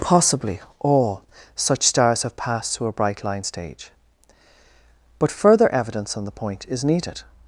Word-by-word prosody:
Possibly 145 - +3 0.2
all 130 -9 +1 0.3
such - - 0
stars 120 -2 +4
have 125 - -7
passed 115 -2 -4
through 115 - -4
a 110 - -6
bright 100 -1 -3
line 100 -1 -6
stage; 85 -4 -9 1.3
but 155 - +2
further 220 +7 +6
evidence 115 -4 -4
on 105 - -7
the 100 - -9
point 100 -2 -9
is 130 +1 -5
needed. 160 +2 -2
115 Hz, 150 wpm, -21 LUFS, 105-140 Hz, 1.3 s, further